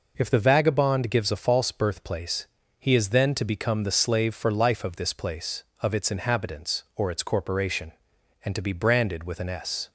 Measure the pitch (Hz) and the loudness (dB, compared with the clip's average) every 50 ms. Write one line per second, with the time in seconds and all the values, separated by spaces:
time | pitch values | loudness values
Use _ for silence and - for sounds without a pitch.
0 | _ _ _ - 127 - - 113 101 131 135 156 151 156 139 143 139 139 135 131 | _ _ _ -2 0 2 2 4 6 6 6 6 4 4 4 4 2 2 2 0
1 | 123 107 - 117 104 - 107 - - - 123 131 123 - - _ 107 107 98 - | 0 2 0 0 0 0 -4 -2 2 2 2 2 2 -2 -2 _ 0 0 0 -4
2 | _ - 92 80 85 85 - - - _ _ _ _ _ _ _ - 135 127 120 | _ -8 -6 -6 -4 -6 -8 -8 -8 _ _ _ _ _ _ _ 2 4 4 4
3 | 107 95 107 127 135 143 139 - 117 101 107 - - 120 110 107 104 98 - - | 4 4 4 4 4 4 2 0 -2 -2 -2 -2 0 -2 0 0 0 0 0 0
4 | - - 117 113 113 113 107 - - 117 104 104 113 123 117 - - 95 87 - | 0 2 2 2 2 0 -2 0 0 0 2 4 2 2 2 0 -4 -8 -6 -4
5 | 87 - - - - 92 80 82 - - - - _ _ _ _ - 107 104 104 | -6 -6 -6 -4 -6 -6 -6 -6 -8 -10 -10 -12 _ _ _ _ -2 -2 -2 -2
6 | - - 104 92 - 123 120 110 95 82 78 73 78 - - - - _ _ - | -2 -2 -4 -4 -2 -2 -2 -2 -2 -6 -10 -10 -6 -6 -8 -8 -8 _ _ -4
7 | 104 92 85 - - - - 101 - - 95 95 98 92 - - 87 82 - _ | -2 -2 -2 -6 -4 -2 -2 -2 -2 -2 -2 -2 -2 -2 -4 -6 -6 -8 -16 _
8 | _ _ _ _ _ _ _ _ - 104 92 - 90 101 95 85 101 110 120 123 | _ _ _ _ _ _ _ _ -8 -6 -6 -4 -4 -4 -4 0 2 2 4 4
9 | 117 98 87 82 82 87 85 - 90 90 90 82 - - - - - - | 2 0 -2 -6 -6 -8 -6 -6 -6 -6 -6 -8 -8 -8 -8 -8 -8 -10